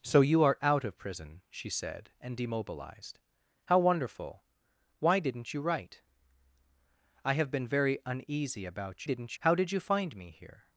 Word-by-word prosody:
"So 130 +4 +7
you 160 +4 +5
are 140 -2 +6
out 145 -1 +4
of 105 -6 -6
prison," 85 -2 -11
she - - -9
said, - - -5
"and 125 0 -8
demobilized. 115 -3 -7 0.5
How 180 - +6
wonderful! 175 - +1 0.5
Why 175 +5 +4
didn't 125 -8 -5
you 145 - -3
write? 165 0 -3 1.2
I 135 - +2
have 150 -2 0
been 130 -4 -2
very 140 +1 +2
uneasy 130 -3 -5
about 95 - -9
didn't. 120 -6 -5
How 165 +1 +5
did 185 0 +1
you 195 - 0
find 195 - -1
me 90 -2 -14
here?" 80 - -21
135 Hz, 160 wpm, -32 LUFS, 115-160 Hz, 1.2 s, So